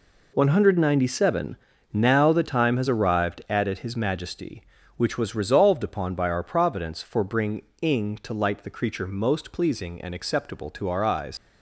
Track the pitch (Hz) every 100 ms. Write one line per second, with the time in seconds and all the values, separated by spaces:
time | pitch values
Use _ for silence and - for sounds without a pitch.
0 | _ _ _ - 143 175 202 175 156 143
1 | 127 - 190 98 71 - _ _ _ 104
2 | 117 135 151 165 160 131 120 123 127 117
3 | 95 87 87 - - 104 101 95 113 117
4 | 107 92 90 - - 104 _ _ _ -
5 | 117 - 107 110 101 135 202 156 104 -
6 | 90 90 87 87 - 170 175 95 82 78
7 | - 120 98 113 107 104 _ _ 160 131
8 | 104 107 - 107 101 101 101 - 117 -
9 | 95 98 113 156 - - 170 117 87 87
10 | 90 87 - - - - 76 - 98 90
11 | 107 85 69 - _ _